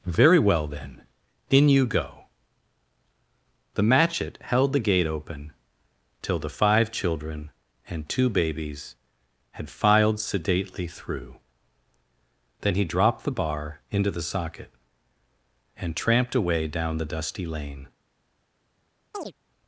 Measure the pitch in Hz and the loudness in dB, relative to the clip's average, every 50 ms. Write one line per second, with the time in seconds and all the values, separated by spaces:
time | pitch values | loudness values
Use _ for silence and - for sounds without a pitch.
0 | _ 90 82 95 123 156 180 160 110 101 87 80 78 73 71 71 67 69 64 - | _ -2 2 6 6 6 6 6 6 4 2 2 0 -4 -8 -10 -10 -12 -14 -18
1 | - _ _ _ _ _ _ _ _ _ 135 139 147 147 139 139 131 113 - 85 | -20 _ _ _ _ _ _ _ _ _ 4 6 6 6 6 4 2 2 0 -2
2 | 71 - - - - _ _ _ _ _ _ _ _ _ _ _ _ _ _ _ | -2 -4 -14 -20 -20 _ _ _ _ _ _ _ _ _ _ _ _ _ _ _
3 | _ _ _ _ _ _ _ _ _ _ _ _ _ _ _ - 104 110 127 139 | _ _ _ _ _ _ _ _ _ _ _ _ _ _ _ 0 4 4 4 4
4 | 160 170 - - 78 78 - - - - 123 127 135 139 135 139 104 107 95 92 | 2 0 0 -6 -6 -6 -8 -12 -4 0 2 2 2 2 0 0 2 2 2 2
5 | 85 78 78 78 - - 78 73 71 73 - _ _ _ _ _ _ _ _ _ | 2 0 -2 -4 -6 -8 -10 -10 -10 -14 -16 _ _ _ _ _ _ _ _ _
6 | _ _ _ _ - - 92 82 - 76 - - 107 104 107 113 113 110 - - | _ _ _ _ -4 -2 -2 -2 -2 -6 -2 0 2 4 4 4 2 0 -2 -2
7 | - 87 82 78 73 78 80 76 76 76 _ _ _ _ _ _ _ - 87 80 | -2 -2 -2 -2 -4 -8 -8 -8 -10 -12 _ _ _ _ _ _ _ -8 -8 -8
8 | 76 - - - 127 127 101 95 85 80 76 80 78 76 73 73 - - - _ | -6 -4 0 0 0 2 2 2 0 0 -2 -4 -6 -6 -8 -10 -14 -18 -20 _
9 | _ _ _ _ _ _ _ _ _ _ - - 80 73 - - - 107 104 107 | _ _ _ _ _ _ _ _ _ _ -12 -12 -10 -10 -6 0 4 4 6 6
10 | 107 107 107 107 - - - 92 78 - 90 92 95 - - - 90 82 - - | 4 4 0 -2 -4 -4 -4 -2 0 0 0 0 -2 -4 -6 -6 -6 -6 -8 -12
11 | - - 78 67 62 62 62 - _ _ _ _ _ _ _ _ _ _ _ _ | -8 -8 -6 -6 -8 -12 -16 -20 _ _ _ _ _ _ _ _ _ _ _ _
12 | _ _ _ _ _ _ _ _ _ _ _ _ - 104 90 98 101 80 - 90 | _ _ _ _ _ _ _ _ _ _ _ _ -2 0 0 0 -2 0 0 2
13 | 98 117 - - - - 135 - 85 78 76 76 76 76 78 - _ _ - 98 | 2 2 2 0 -8 -6 -4 -2 -2 -2 -4 -4 -6 -8 -12 -14 _ _ -2 0
14 | 98 101 82 85 82 - - 95 82 82 - - - - _ _ _ _ _ _ | 0 0 -2 -4 -8 -4 -4 -4 -4 -6 -8 -12 -18 -18 _ _ _ _ _ _
15 | _ _ _ _ _ _ _ _ _ _ _ _ _ _ _ - 98 85 80 - | _ _ _ _ _ _ _ _ _ _ _ _ _ _ _ -8 -6 -6 -6 -2
16 | - 113 117 120 127 - - 127 95 87 85 80 80 78 78 82 82 80 80 80 | 0 2 2 2 2 0 0 0 0 2 0 0 -2 -2 -2 -2 -2 -2 -2 -4
17 | 80 78 80 80 80 - - - 90 82 80 78 76 71 71 67 67 - _ _ | -4 -4 -4 -6 -6 -6 -8 -8 -8 -6 -6 -8 -8 -8 -12 -14 -16 -18 _ _
18 | _ _ _ _ _ _ _ _ _ _ _ _ _ _ _ _ _ _ _ _ | _ _ _ _ _ _ _ _ _ _ _ _ _ _ _ _ _ _ _ _
19 | _ _ - 415 311 202 - _ _ _ _ _ _ | _ _ -12 -12 -12 -12 -14 _ _ _ _ _ _